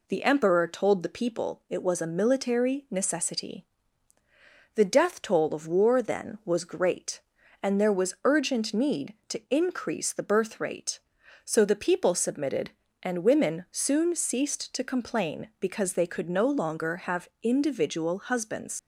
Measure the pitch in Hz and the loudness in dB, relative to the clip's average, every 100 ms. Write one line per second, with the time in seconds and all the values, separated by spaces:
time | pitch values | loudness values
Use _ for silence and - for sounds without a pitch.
0 | _ 247 - 277 202 175 170 - 196 196 | _ 0 2 4 4 4 2 0 2 2
1 | 170 - 240 - 90 - _ - 180 175 | 0 -4 -6 -4 -6 -8 _ -2 -2 -2
2 | 165 170 220 262 247 240 247 277 _ 185 | -2 0 2 2 0 0 0 -2 _ -4
3 | 196 170 - 170 - - _ _ _ _ | -2 -4 -4 -6 -10 -14 _ _ _ _
4 | _ _ _ _ - - _ - 196 269 | _ _ _ _ -20 -20 _ 2 6 6
5 | 349 - - 175 151 156 160 175 220 254 | 4 -2 0 2 2 -2 -2 2 4 4
6 | 220 87 - 214 - 170 - 156 180 - | 0 -4 -6 -10 -2 -2 -2 -2 0 0
7 | - - _ _ _ _ 196 196 214 190 | -8 -12 _ _ _ _ 0 2 2 2
8 | 185 - - 302 262 247 220 202 285 165 | -2 0 2 2 2 -2 0 0 0 -2
9 | 135 - _ - _ 277 359 - - 156 | -6 -12 _ -12 _ 0 0 -2 -6 -4
10 | - - 160 208 220 - 151 - - - | -6 -6 0 0 0 -6 -8 -6 -10 -10
11 | _ _ - - - - 208 208 - 370 | _ _ -20 -20 -2 2 2 2 2 2
12 | 208 175 - 151 139 - - _ _ _ | 2 0 -2 -2 -2 -2 -4 _ _ _
13 | 185 180 185 302 170 160 - - - 285 | -6 2 4 4 4 -2 -10 -6 0 0
14 | 339 339 - 240 285 - - - 254 254 | 0 -2 -2 -2 -2 -4 -8 -8 -4 -4
15 | 226 226 165 139 - _ 185 - 190 - | -4 -2 -2 -6 -12 _ -6 -2 -2 0
16 | 170 - 165 180 247 285 160 160 160 180 | -2 -2 -2 0 2 0 -2 -2 -4 -4
17 | - 180 - _ 226 262 294 220 151 165 | -4 -6 -6 _ 0 2 0 0 -2 0
18 | 160 190 - 247 220 147 - - | -2 -4 -2 -4 -2 -8 -8 -12